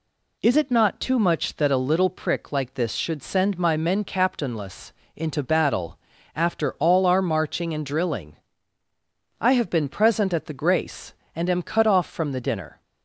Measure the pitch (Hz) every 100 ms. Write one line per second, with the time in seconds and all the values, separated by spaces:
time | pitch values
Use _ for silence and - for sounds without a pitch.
0 | _ _ _ _ 233 254 294 240 214 -
1 | - 254 196 165 - - 147 131 131 160
2 | 185 - - 135 - 139 131 - 113 -
3 | - 160 - 190 196 175 170 156 165 196
4 | 208 190 185 - 131 113 98 - - _
5 | _ - 160 147 131 160 151 113 85 -
6 | _ _ _ - 170 - 147 - 165 185
7 | 185 185 185 156 156 - 170 156 139 147
8 | 180 120 76 76 _ _ _ _ _ _
9 | _ _ _ _ 240 254 202 165 143 -
10 | 220 220 196 165 - 135 160 180 - -
11 | - _ _ 165 175 180 - 226 220 190
12 | - - 147 131 135 104 76 - _ _